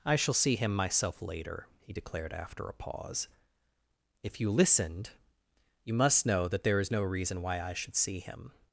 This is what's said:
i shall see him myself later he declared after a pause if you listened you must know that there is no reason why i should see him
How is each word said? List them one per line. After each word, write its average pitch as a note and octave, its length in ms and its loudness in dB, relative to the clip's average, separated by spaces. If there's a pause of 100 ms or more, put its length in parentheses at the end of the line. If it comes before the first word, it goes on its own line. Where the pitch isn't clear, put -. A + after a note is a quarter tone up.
i D3 100 4
shall D3 180 2
see C3+ 220 4
him G#2 200 0
myself F#2+ 460 0
later E2 460 -8 (140)
he - 120 -14
declared - 420 -6
after E2 320 -8
a - 80 -8
pause - 540 -8 (960)
if - 160 -8
you G#2+ 120 0
listened G2+ 600 4 (720)
you A2+ 100 -4
must C3+ 320 4
know F#2 220 4
that G2 160 -2
there G2+ 160 4
is G2 120 0
no G#2+ 100 0
reason F#2 400 -2
why F2+ 200 -2
i F2+ 120 -6
should - 220 -8
see F#2+ 240 0
him - 340 -12 (200)